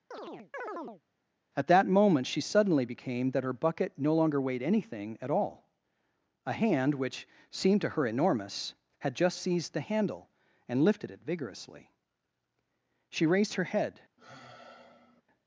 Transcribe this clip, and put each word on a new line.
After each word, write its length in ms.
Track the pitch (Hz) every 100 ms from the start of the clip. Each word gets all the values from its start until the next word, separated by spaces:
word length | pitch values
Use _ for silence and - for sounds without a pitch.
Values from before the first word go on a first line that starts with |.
| _ 370 349 339 - 539 494 349 269 196 _ _ _ _ _
At 120 | - 139
that 200 | 180 196
moment 400 | 190 208 151 127
she 140 | 156
suddenly 440 | - 208 202 151
became 480 | 120 120 135 123 131
that 120 | 131
her 100 | 127
bucket 400 | 123 160 - 185 -
no 180 | 147
longer 260 | 160 160 143
weighed 220 | 131 127
anything 540 | 135 220 - 110 104 117
at 100 | 127
all: 380 | 170 139 76 _ _ _ _ _ _ _ _
a 80 | -
hand, 420 | 107 226 147 131
which 320 | 143 127 - - - _
seemed 320 | - 190 202
to 80 | 147
her 160 | -
enormous, 680 | 123 117 180 123 101 - - - _ _
had 160 | 143
just 260 | 123 175 -
seized 320 | 185 175 -
the 80 | 160
handle, 480 | - 214 196 87 - _ _ _ -
and 160 | 123
lifted 260 | 170 214 -
it 140 | 98
vigorously. 680 | 123 170 117 80 - - - _ _ _ _ _ _ _ _ _ _ _ _
She 160 | -
raised 300 | 160 190 208
her 100 | -
head. 340 | 170 214 120 - _ _ - - - - - - - - _ _ _ _